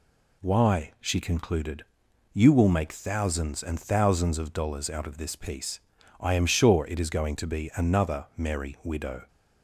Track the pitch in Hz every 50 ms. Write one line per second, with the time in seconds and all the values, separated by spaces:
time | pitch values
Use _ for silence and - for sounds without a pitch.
0 | _ _ _ _ _ _ _ _ - 90 95 110 117 110 98 85 76 - _ _
1 | - - - 92 - - 85 80 - - 90 80 76 76 71 71 - _ _ _
2 | _ _ _ _ _ _ _ 104 107 147 151 127 110 98 87 80 78 - - -
3 | - 92 101 107 104 95 82 85 80 76 71 - - 85 85 80 - - 104 104
4 | 107 101 95 85 87 85 78 80 80 73 - 82 80 78 73 71 71 - 78 76
5 | 73 80 73 78 80 76 - _ - - 76 67 - - - - _ _ _ _
6 | - - _ - - 90 90 87 87 85 - - 135 120 98 80 71 - 85 82
7 | 85 78 - 85 78 76 73 - - 80 80 78 78 78 - - 85 85 92 101
8 | 98 82 76 71 - _ _ - 82 78 76 71 69 69 69 _ - 87 78 73
9 | 73 69 64 62 - _ _ _ _ _ _ _